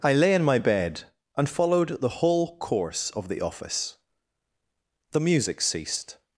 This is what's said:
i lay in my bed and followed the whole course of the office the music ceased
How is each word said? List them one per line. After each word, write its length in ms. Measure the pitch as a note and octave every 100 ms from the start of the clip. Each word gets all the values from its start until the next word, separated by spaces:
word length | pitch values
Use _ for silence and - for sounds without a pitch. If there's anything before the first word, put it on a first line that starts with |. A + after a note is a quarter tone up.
i 100 | D3
lay 200 | C#3 F3+
in 100 | F#3+
my 140 | D3+ B2+
bed 480 | A2+ G2+ F2 D#2 - _ _ -
and 120 | C#3+
followed 520 | - F3 F3 E3+ -
the 80 | B2+
whole 480 | - E3+ E3+ E3+ -
course 520 | - A2 E2+ - -
of 160 | G#2+ F#2
the 140 | F#2
office 560 | F2 - - - - - _ _ _ _ _ _ _ _ _ _ _
the 80 | D3+
music 420 | E3 E3 G#2 D#2+
ceased 580 | - E2+ D#2 - - - _